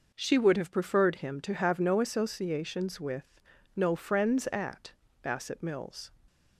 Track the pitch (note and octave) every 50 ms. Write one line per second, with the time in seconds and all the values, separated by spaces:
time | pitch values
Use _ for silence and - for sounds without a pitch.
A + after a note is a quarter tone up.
0 | _ _ _ - - - D4 C4 A3+ G3 F3+ G3 F3 - - G3 F3+ - - G3
1 | G3 F3+ D#3+ - - C3+ C#3 C#3 - - G3+ - F#3+ F3 F3 F3 F3 F3 F#3 G#3+
2 | A#3+ A#3 - A3+ G#3+ A3 - - G3 F3 D#3+ D3 E3 - - F#3 F#3 F#3+ - -
3 | D#3 C#3+ B2+ C#3 - _ _ _ _ - - _ _ _ _ F#3+ F#3 F3 E3+ -
4 | - - G#3 G3+ G#3 A3 B3 C4 - - - G3+ F#3 C3 - - - - - _
5 | _ _ _ _ - C3+ B2 C3 - - - - - E3 D3+ C3 - - - -
6 | - - - _ _ _ _ _ _ _ _